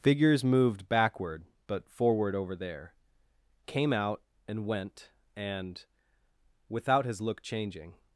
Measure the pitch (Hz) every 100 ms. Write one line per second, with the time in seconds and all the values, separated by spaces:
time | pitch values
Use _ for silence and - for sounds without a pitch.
0 | 139 143 156 147 127 131 127 101 92 113
1 | 110 - 87 78 85 _ - 98 - -
2 | 120 110 101 98 92 92 90 76 82 _
3 | _ _ _ _ _ _ - 139 147 113
4 | 104 104 _ _ - 110 107 104 98 -
5 | - _ _ - 101 98 92 90 _ _
6 | _ _ _ _ _ _ _ 113 - 131
7 | 127 101 110 104 - 113 104 90 80 87
8 | _